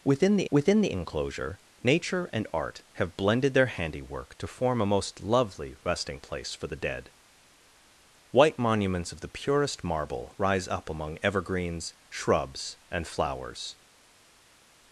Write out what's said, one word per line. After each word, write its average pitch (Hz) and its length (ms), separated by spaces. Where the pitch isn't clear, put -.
Within 190 320
the 175 140
within 190 300
the 185 140
enclosure, 73 640
nature 175 500
and 110 220
art 69 300
have 90 240
blended 127 380
their 131 100
handiwork 71 720
to 98 100
form 123 320
a 104 60
most 101 360
lovely 95 640
resting 73 360
place - 340
for - 140
the 76 80
dead. 69 340
White 143 300
monuments 101 520
of 78 100
the 85 80
purest 143 540
marble 73 540
rise 95 300
up 92 220
among 78 340
evergreens, 90 720
shrubs, - 680
and 85 160
flowers 64 680